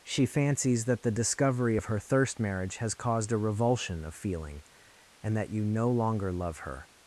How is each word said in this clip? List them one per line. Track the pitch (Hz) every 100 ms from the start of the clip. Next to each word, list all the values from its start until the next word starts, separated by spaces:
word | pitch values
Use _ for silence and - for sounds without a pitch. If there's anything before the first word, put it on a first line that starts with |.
She | - -
fancies | 127 151 143 139 131 120
that | 110 120
the | 120
discovery | 107 113 - 139 123 120
of | 107 -
her | 107
thirst | - 135 131 -
marriage | 107 95 95 -
has | 113
caused | - 123 113 107
a | 113
revulsion | 107 107 117 123 - 82
of | 78
feeling, | - 101 85 76 73 - - - - - -
and | 107 110
that | 104
you | 107
no | 107 110 120
longer | 120 113 110 98
love | 90 87 80
her." | - 65 - -